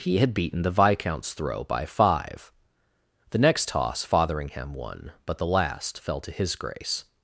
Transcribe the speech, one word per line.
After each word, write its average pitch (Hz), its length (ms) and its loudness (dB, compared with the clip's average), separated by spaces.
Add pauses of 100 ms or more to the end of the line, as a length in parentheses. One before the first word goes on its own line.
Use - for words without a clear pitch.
He 180 160 0
had 123 160 4
beaten 87 300 -2
the 90 80 2
Viscount's 98 640 2
throw 60 280 -4
by 62 220 -2
five. 80 640 2 (800)
The - 80 -2
next 151 300 4
toss 60 360 -2
Fotheringham 76 720 0
won, 50 380 -10 (140)
but 80 100 -4
the - 80 -2
last 87 560 0
fell 73 220 -4
to - 100 -12
his 92 240 -2
Grace. - 480 -8 (200)